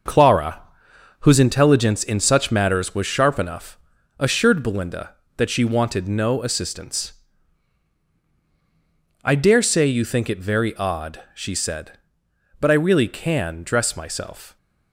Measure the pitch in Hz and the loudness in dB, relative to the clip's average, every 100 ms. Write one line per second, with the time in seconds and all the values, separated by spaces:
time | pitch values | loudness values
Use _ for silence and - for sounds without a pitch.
0 | - - 143 95 76 - - _ _ - | 2 6 6 6 0 -10 -20 _ _ -20
1 | - _ 147 135 123 135 147 139 113 104 | -20 _ 4 6 4 4 4 6 2 0
2 | - 107 - 135 - 107 98 92 92 98 | -2 -2 2 0 2 0 0 0 -2 -6
3 | 95 - 135 - 90 82 - - _ _ | -4 0 0 0 -8 -10 -16 -20 _ _
4 | _ - 135 - 233 185 117 98 87 85 | _ -6 -4 2 2 2 -2 -4 -6 -10
5 | - _ _ - 117 - 117 117 117 101 | -14 _ _ -4 -2 0 0 0 0 -2
6 | 92 104 110 127 120 - 90 - - - | -4 -2 -2 -2 -4 -6 -6 -10 -10 -10
7 | - - _ _ _ _ _ _ _ _ | -10 -16 _ _ _ _ _ _ _ _
8 | _ _ _ _ _ _ _ _ _ _ | _ _ _ _ _ _ _ _ _ _
9 | _ _ - 143 180 233 226 170 143 123 | _ _ -2 2 4 4 2 0 2 0
10 | 113 123 113 95 92 107 113 - 95 85 | 0 -2 -2 -6 -2 -2 -2 -4 -4 -4
11 | 78 78 - - - 90 - 78 - _ | -8 -16 -20 -12 -8 -6 -6 -8 -14 _
12 | _ _ _ _ _ _ 147 151 175 180 | _ _ _ _ _ _ 2 2 4 2
13 | 113 - 165 156 85 82 85 120 - - | 2 -4 -4 -2 -4 -8 -4 -2 -2 -8
14 | 78 - - - - _ _ _ _ | -10 -10 -12 -16 -20 _ _ _ _